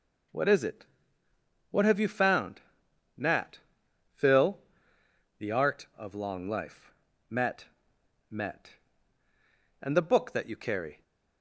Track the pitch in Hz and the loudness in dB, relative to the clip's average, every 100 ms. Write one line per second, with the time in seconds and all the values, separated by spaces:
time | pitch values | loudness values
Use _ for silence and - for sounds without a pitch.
0 | _ _ _ - 165 196 104 - - _ | _ _ _ -2 2 2 0 -8 -20 _
1 | _ _ _ _ _ _ _ 196 208 196 | _ _ _ _ _ _ _ 2 2 2
2 | 214 - 190 180 95 104 _ _ _ _ | 0 2 2 2 -2 -12 _ _ _ _
3 | _ - 143 147 - - _ _ _ _ | _ -6 0 0 -2 -18 _ _ _ _
4 | _ _ 139 135 165 196 _ _ _ _ | _ _ 4 6 4 -2 _ _ _ _
5 | _ _ _ _ 104 113 139 - - - | _ _ _ _ -4 0 0 -2 -18 -16
6 | 104 101 101 92 90 107 78 - - _ | -12 -8 -8 -6 -4 -6 -6 -16 -20 _
7 | _ _ _ 117 120 - - _ _ _ | _ _ _ -4 -4 -6 -20 _ _ _
8 | _ _ _ 107 101 - - - _ _ | _ _ _ -8 -8 -8 -20 -20 _ _
9 | _ _ _ _ _ _ _ _ 139 156 | _ _ _ _ _ _ _ _ -2 -2
10 | 165 - - 117 113 107 - 98 80 - | 2 2 2 -8 -6 -8 -4 -4 -6 -14
11 | _ _ _ _ | _ _ _ _